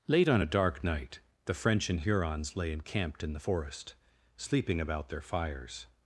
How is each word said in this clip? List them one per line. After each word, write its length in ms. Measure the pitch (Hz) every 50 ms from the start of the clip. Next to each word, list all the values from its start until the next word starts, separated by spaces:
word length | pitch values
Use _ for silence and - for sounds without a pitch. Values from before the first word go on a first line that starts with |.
| _
Late 200 | - 143 170 180
on 140 | 160 135 104
a 60 | 85
dark 360 | 76 - 101 95 90 - -
night, 380 | - 87 78 71 65 - - - _ _ _ _ _
the 100 | - 90
French 360 | - - 113 110 107 - -
and 100 | 92 85
Hurons 560 | 76 107 104 98 85 80 78 78 78 - -
lay 160 | 92 87 80
encamped 500 | 78 78 - - - 107 92 80 76 -
in 120 | - 78 76
the 60 |
forest, 580 | 76 - - 95 85 76 76 - - - - - _ _ _ _ _ _ _ _
sleeping 420 | - - - 143 139 120 - 90 82
about 300 | 80 76 78 78 73 -
their 140 | 80 73
fires. 640 | - - - 87 82 78 71 65 62 60 - - - - _ _ _